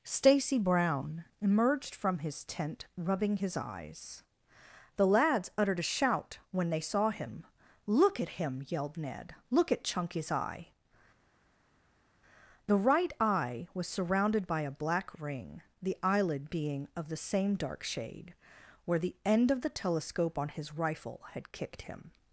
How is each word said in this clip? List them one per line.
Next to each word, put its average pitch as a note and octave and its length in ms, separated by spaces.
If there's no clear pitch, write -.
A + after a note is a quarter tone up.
Stacy C4+ 540
Brown F3 680
emerged A3+ 500
from F#3 260
his D3 260
tent - 420
rubbing F#3+ 400
his G3 220
eyes. F2+ 680
The G3 100
lads A3+ 520
uttered G3 220
a E3 100
shout - 480
when F3+ 180
they D#3+ 100
saw G#3 300
him. A#2+ 360
"Look F4 320
at - 220
him!" C3+ 280
yelled D3 280
Ned. C3 380
"Look - 240
at - 100
Chunky's E3+ 480
eye!" B2 380
The G#3 80
right C4+ 440
eye E3+ 540
was F3+ 140
surrounded G3 580
by D#3+ 160
a C#3+ 100
black D#3+ 480
ring, C#3+ 440
the F#3 220
eyelid F3+ 480
being D3 440
of D#3 140
the D#3+ 80
same G3+ 380
dark D3+ 280
shade, - 520
where E3+ 140
the F3 160
end A3+ 240
of C4 120
the D4 80
telescope E3+ 680
on D3 120
his D3 280
rifle D#3 440
had - 180
kicked - 320
him. - 280